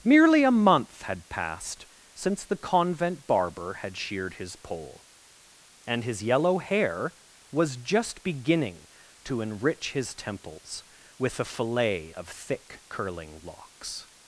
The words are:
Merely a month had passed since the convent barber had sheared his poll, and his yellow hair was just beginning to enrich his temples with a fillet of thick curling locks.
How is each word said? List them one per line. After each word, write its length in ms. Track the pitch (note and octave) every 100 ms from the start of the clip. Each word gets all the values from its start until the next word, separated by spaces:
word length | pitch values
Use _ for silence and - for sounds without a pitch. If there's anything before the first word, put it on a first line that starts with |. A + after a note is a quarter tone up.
Merely 400 | A3 D4+ D#4+ D#4
a 80 | C4+
month 520 | A#3 G#3 D#3 - -
had 260 | - F#2 -
passed 560 | - E2 D#2+ - - - - -
since 280 | - F#3+ G3
the 120 | -
convent 720 | G3 - F3+ F3 D#3 E3+ E3 -
barber 480 | G#2+ F2 F2+ F2
had 200 | F#2+ G2
sheared 400 | F#2 - G2 F#2
his 200 | - F#2
poll, 500 | - - E2+ D2 - - - - - - - - -
and 180 | - A#2+
his 200 | A#2 G#2+
yellow 340 | G#2+ C3 F3 F#3
hair 580 | - G3+ C#3+ E2+ C#3 - - - -
was 260 | C#3+ D#3+ B2+
just 460 | A#2+ G#3 A3+ -
beginning 640 | F#3 C#3+ A#2+ E3 A#2+ E2 - - - -
to 160 | - B2
enrich 500 | A2 G#2 C3 - -
his 240 | C#3 A#2
temples 680 | - - G2+ - D#2 - - - - - -
with 200 | B2+ -
a 60 |
fillet 680 | B2 - A#2 A#2+ A#2 F#2 D#2+
of 160 | E2+ F2
thick 520 | - - - - - -
curling 540 | - G2 F2 D#2 D#2
locks. 680 | E2 - - - - - - -